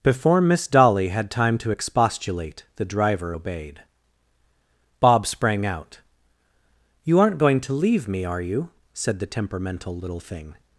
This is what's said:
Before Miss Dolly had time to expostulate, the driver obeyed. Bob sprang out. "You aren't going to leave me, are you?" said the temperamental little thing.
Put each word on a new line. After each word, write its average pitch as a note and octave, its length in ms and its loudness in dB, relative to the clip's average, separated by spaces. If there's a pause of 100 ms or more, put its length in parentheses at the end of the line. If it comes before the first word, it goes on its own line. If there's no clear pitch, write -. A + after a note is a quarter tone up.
Before D#3 380 4
Miss F3 260 2
Dolly G#2+ 420 6
had G2+ 200 -4
time A#2 300 0
to A2+ 120 -4
expostulate, G2 920 -2 (140)
the G2 80 -4
driver G2 480 -2
obeyed. E2 520 -10 (1160)
Bob A#2+ 260 4
sprang G#2 400 -2
out. F2 360 -8 (1040)
"You E3+ 140 4
aren't G3 200 2
going C#3 220 4
to C3+ 120 -6
leave D#3+ 360 0
me, F#2 160 -4
are F2+ 160 -4
you?" G#2+ 300 -4 (220)
said G2 260 -4
the G2 80 -6
temperamental F#2 680 -6
little F2 220 -8
thing. D#2 360 -14 (240)